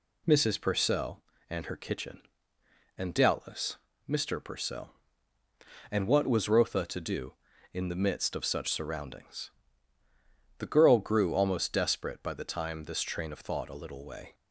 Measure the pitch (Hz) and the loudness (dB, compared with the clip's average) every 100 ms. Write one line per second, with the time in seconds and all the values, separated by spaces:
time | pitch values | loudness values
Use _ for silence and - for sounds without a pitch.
0 | _ _ - 147 113 - - 90 - 92 | _ _ 4 4 4 0 0 0 0 0
1 | 65 - _ _ _ 82 - - - 107 | -2 -8 _ _ _ -8 -6 -10 -6 -6
2 | - - _ _ _ _ _ _ _ - | -6 -14 _ _ _ _ _ _ _ -8
3 | 92 104 123 82 - - - - _ _ | -4 4 4 4 -4 -8 -8 -8 _ _
4 | - 143 - 78 - - - 60 - _ | -4 -4 -2 -6 -6 -10 -8 -8 -12 _
5 | _ _ _ _ _ _ - - - 104 | _ _ _ _ _ _ -20 -20 -4 -2
6 | 98 143 147 113 104 113 113 98 85 95 | 4 4 4 2 4 4 4 0 -2 -6
7 | 85 85 64 _ _ _ - 92 92 87 | -4 -4 -6 _ _ _ -10 -6 -4 0
8 | 98 - - 82 - 80 69 - 76 78 | 0 0 -4 -4 -4 -4 -4 -4 -4 -4
9 | 71 - - - - _ _ _ _ _ | -6 -12 -16 -14 -16 _ _ _ _ _
10 | _ _ _ _ _ _ 107 147 156 120 | _ _ _ _ _ _ 2 8 8 8
11 | - 107 92 78 98 90 - 98 90 - | 6 2 4 4 2 2 0 0 0 -2
12 | 76 - 85 73 - - 80 80 78 80 | -6 -6 -6 -6 -6 -6 -4 -6 -6 -6
13 | - - 80 87 - 78 - 69 80 69 | -4 -6 -6 -8 -4 -4 -4 -10 -10 -10
14 | 71 53 - _ _ | -10 -12 -14 _ _